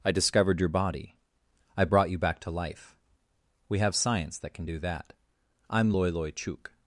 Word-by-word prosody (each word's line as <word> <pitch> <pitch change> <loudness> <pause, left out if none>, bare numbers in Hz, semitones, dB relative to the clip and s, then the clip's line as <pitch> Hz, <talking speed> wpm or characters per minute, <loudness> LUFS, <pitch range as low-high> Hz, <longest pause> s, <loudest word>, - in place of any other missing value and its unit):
I - - +3
discovered 95 -3 +4
your 90 -2 +2
body. 95 +1 -2 0.6
I - - +5
brought 100 -1 +5
you 90 - -3
back 85 -1 -1
to 85 - -8
life. 85 -2 -8 0.7
We 105 - 0
have 105 -3 +2
science 105 -11 +1
that - - -11
can 85 - -10
do 80 -1 -7
that. 85 -2 -6 0.6
I'm 110 0 +3
Loy 95 -3 +2
Loy 80 -2 -4
Chuk..." - - -9
90 Hz, 185 wpm, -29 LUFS, 85-100 Hz, 0.7 s, I